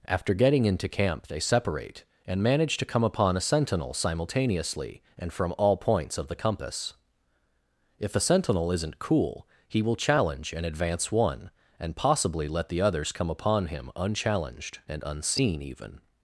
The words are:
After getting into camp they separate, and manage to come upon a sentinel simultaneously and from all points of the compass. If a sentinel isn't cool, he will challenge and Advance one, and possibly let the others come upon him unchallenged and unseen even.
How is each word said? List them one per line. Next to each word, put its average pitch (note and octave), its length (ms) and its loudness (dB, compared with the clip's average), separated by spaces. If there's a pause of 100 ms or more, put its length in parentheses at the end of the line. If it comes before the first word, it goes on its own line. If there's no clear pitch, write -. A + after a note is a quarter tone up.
After - 280 0
getting B2+ 320 6
into F#2+ 240 2
camp F#2 380 0
they - 120 -6
separate, - 640 0 (200)
and F#2 180 0
manage C#3 340 2
to - 80 -2
come A#2 180 2
upon G2+ 320 4
a F#2 60 2
sentinel F#2+ 520 2
simultaneously E2 1080 -2 (160)
and F2 160 -8
from F2 240 -2
all G2+ 200 6
points F#2 400 0
of D#2 100 -4
the - 80 -4
compass. - 580 -4 (1040)
If - 180 -6
a G2+ 40 4
sentinel F#2+ 520 2
isn't D#2+ 280 -4
cool, - 480 0 (200)
he A2 140 0
will A2+ 140 0
challenge E2+ 560 0
and E2+ 140 -4
Advance E2+ 460 -2
one, G#2 380 0 (280)
and E2 180 -6
possibly E2 520 0
let E2 200 -2
the F2 140 -2
others D#2+ 300 0
come E2+ 180 -2
upon G2+ 380 0
him D2+ 280 -8
unchallenged F#2+ 920 -4
and D2+ 180 -6
unseen D2+ 560 -2
even. B1 380 -14 (240)